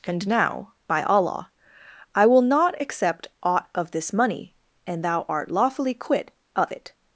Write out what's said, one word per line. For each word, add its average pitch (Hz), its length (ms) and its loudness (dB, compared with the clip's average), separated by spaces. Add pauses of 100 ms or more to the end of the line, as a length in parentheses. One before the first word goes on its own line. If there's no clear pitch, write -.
and 175 220 -4
now, - 460 -2 (140)
by 156 160 0
Allah, - 480 0 (600)
I 202 120 6
will 254 160 8
not 294 400 2
accept 180 460 -4 (160)
aught 180 320 0
of 170 160 -4
this - 200 -6
money 214 420 -2 (340)
and 170 160 -6
thou 170 260 -2
art 156 220 -4
lawfully 262 420 0
quit - 380 -2 (240)
of - 160 0
it.' - 220 -14 (220)